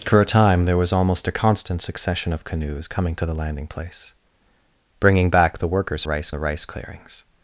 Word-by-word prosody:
For 105 - +5
a 105 - +5
time 100 -6 +4
there 90 0 +1
was 90 0 +2
almost 95 -1 +1
a - - 0
constant 95 -3 +1
succession 90 -2 -1
of 80 -1 -8
canoes 75 0 -6
coming 90 -4 -4
to 85 - -4
the 80 - -5
landing 75 -1 -7
place, 90 +1 -9 0.9
bringing 95 -2 +4
back - - +4
the - - -3
workers 90 -4 -1
rice 75 -1 -2
the 75 - -8
rice 75 0 -2
clearings. - - -11
90 Hz, 195 wpm, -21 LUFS, 80-95 Hz, 0.9 s, For